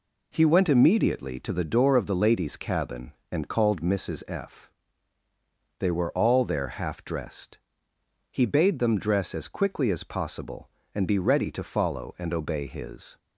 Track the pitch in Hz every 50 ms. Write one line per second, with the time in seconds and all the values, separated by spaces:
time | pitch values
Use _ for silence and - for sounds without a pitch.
0 | _ _ _ _ _ _ - - 160 156 156 185 196 - 139 123 127 160 214 220
1 | 156 92 69 - 67 67 64 67 - - 90 85 87 76 110 120 131 139 135 123
2 | 101 - 98 90 101 110 117 95 85 71 - - - - 95 82 76 65 62 62
3 | 64 69 - _ _ _ 90 82 73 - - 117 110 107 104 78 76 87 98 98
4 | - - 82 73 - - 92 73 64 - - - - _ _ _ _ _ _ _
5 | _ _ _ _ _ _ _ _ _ _ _ _ _ _ _ _ 98 90 85 85
6 | 87 82 - 90 101 117 123 131 123 82 80 71 67 64 - - 90 78 76 -
7 | - - 82 71 62 - - - - - - _ _ _ _ _ _ _ _ _
8 | _ _ _ _ _ _ _ - 127 107 101 143 170 202 175 123 123 117 110 95
9 | - 104 104 101 92 - - 80 73 - - - 196 196 - - 143 110 90 82
10 | - _ - 98 82 73 - - 71 - 62 50 - _ _ _ _ _ _ 104
11 | 98 85 101 98 87 107 139 147 110 - - - 87 - - 107 95 85 73 64
12 | 60 65 - - 87 82 82 82 78 78 78 73 71 65 69 78 62 58 57 -
13 | - - - _ _ _ _